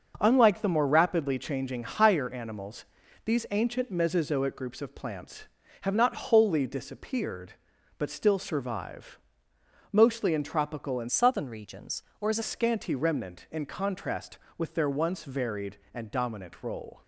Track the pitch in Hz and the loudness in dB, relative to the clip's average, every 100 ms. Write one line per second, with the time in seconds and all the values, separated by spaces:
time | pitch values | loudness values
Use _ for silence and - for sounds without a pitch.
0 | _ - 214 262 226 196 196 160 143 151 | _ 2 4 8 6 6 0 2 4 4
1 | 175 175 139 131 - 135 131 123 120 - | 4 2 0 -4 -2 -4 -2 -4 -6 4
2 | 220 175 127 123 113 104 98 - - _ | 6 6 0 -6 -6 -6 -8 -10 -18 _
3 | _ - - 233 - 208 233 254 247 180 | _ -8 0 0 0 0 0 -2 -2 0
4 | 170 170 147 143 135 - 127 - 139 - | 2 2 2 0 0 -2 -8 -6 -10 -8
5 | 123 95 - - - _ _ - 196 202 | -8 -8 -10 -18 -20 _ _ -6 -2 2
6 | 247 - - 226 220 160 131 135 - - | 0 0 4 6 6 2 0 -4 -8 -14
7 | - 254 143 92 92 - _ _ _ _ | -6 -4 -4 -6 -12 -18 _ _ _ _
8 | 143 - 208 196 - 147 123 107 95 95 | -6 2 4 4 0 -4 -2 -4 -6 -12
9 | - - _ _ _ _ _ _ _ 202 | -16 -20 _ _ _ _ _ _ _ 6
10 | 226 - 196 156 143 165 151 151 143 127 | 6 6 0 0 0 -2 -2 -4 -4 -4
11 | 117 - 247 254 135 110 104 98 101 - | -2 2 2 2 -6 -10 -12 -14 -10 -12
12 | _ _ 208 220 220 - 233 226 - 135 | _ _ -2 -2 -6 -2 0 0 -2 0
13 | 160 147 95 90 - 160 143 - 196 185 | 0 0 -4 -10 -10 -8 -6 -4 -4 -4
14 | 139 98 - - - - 165 - 147 139 | -4 -6 -6 -20 -20 -8 -4 0 0 0
15 | 165 185 143 135 120 104 101 - _ 123 | -2 -2 -6 -4 -2 -2 -6 -10 _ -10
16 | 110 127 123 110 90 - 120 92 - - | -6 -4 -2 -4 -12 -8 -6 -6 -8 -16